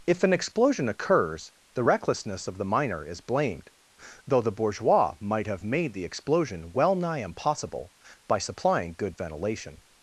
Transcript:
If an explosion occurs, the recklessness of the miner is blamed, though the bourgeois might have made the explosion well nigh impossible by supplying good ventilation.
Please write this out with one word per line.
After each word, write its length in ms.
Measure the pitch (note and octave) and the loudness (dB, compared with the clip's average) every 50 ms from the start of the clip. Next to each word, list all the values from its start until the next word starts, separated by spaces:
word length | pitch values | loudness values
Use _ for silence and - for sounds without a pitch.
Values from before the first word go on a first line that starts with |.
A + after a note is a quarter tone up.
| _ | _
If 160 | - F3 F3 - | 2 2 4 6
an 100 | F#3+ F#3 | 4 4
explosion 560 | F3 - - _ G#3+ A#3+ C#4+ C4 - C#3+ A2+ | 2 0 -4 _ 4 4 4 4 2 0 -2
occurs, 600 | G2+ - - - - D3 G2 D#2+ D#2+ D#2+ - - _ _ _ _ _ | -2 -4 2 4 4 4 4 2 -2 -8 -10 -16 _ _ _ _ _
the 80 | C3 | 2
recklessness 640 | A#2+ C#3 F#3+ A3 - - A#2+ - - A2 F#2+ F2+ - | 4 4 4 4 2 -2 -2 -2 -4 -8 -8 -6 -8
of 100 | - F2+ | -10 -6
the 80 | F#2 G#2 | -6 -2
miner 400 | G2 G#2 B2+ D3+ A#2+ F2+ D#2 D2 | 0 0 0 0 0 -4 -6 -8
is 160 | D2+ F2+ F2 | -10 -12 -12
blamed, 500 | - - A#2 C#3 D3+ A#2+ E2+ D#2+ - - _ _ _ _ _ _ - - - - _ | -6 -2 0 0 0 0 -2 -6 -14 -20 _ _ _ _ _ _ -20 -20 -20 -18 _
though 140 | - C3+ B2 | 2 2 4
the 100 | G#2+ A2+ | 4 2
bourgeois 680 | G2 G#2 A2 G#2+ G2+ - G#2+ C#3 G3 G3 A#2+ D#2+ - - | 0 2 0 0 0 0 2 4 4 6 4 2 -2 -6
might 280 | G#2 G2+ G#2+ A2 G#2 | -4 -2 -2 -2 0
have 180 | G#2+ G2+ F#2 G#2 | -4 -6 -6 -4
made 280 | G#2+ B2+ E3 E3+ C#3 | -2 -2 -2 -2 -2
the 120 | G2 F#2+ F2 | -4 -6 -8
explosion 680 | D#2+ - - _ - D3+ F3 D#3+ A#2+ G2 E2 E2 E2 | -8 -8 -8 _ 0 2 2 2 -2 -6 -10 -12 -4
well 220 | E2+ B2+ D3 F#3 G3 | 0 2 2 4 2
nigh 240 | F3+ F3 E3 E3 C#3+ | 0 -2 -4 -4 -4
impossible 760 | G#2+ F2 E2+ - - D3 D3+ - - F2 - B1+ C2 - _ _ _ - - _ _ | -6 -8 -10 -2 -2 -2 -2 -2 -6 -8 -8 -10 -10 -12 _ _ _ -20 -20 _ _
by 120 | - A2 G2+ | 0 0 0
supplying 560 | - - G2+ - - F#3 F#3 C3+ F2 E2+ E2+ | 0 -6 -10 0 2 2 2 2 0 -4 -4
good 200 | - G#2+ F#2+ E2 | -4 -4 -4 -4
ventilation. 680 | - F#2 D#2+ D#2 D2+ F2+ G#2+ A2 - - E2 D2 - _ _ _ _ | -6 -8 -8 -6 -4 -4 -4 -4 -4 -8 -14 -18 -20 _ _ _ _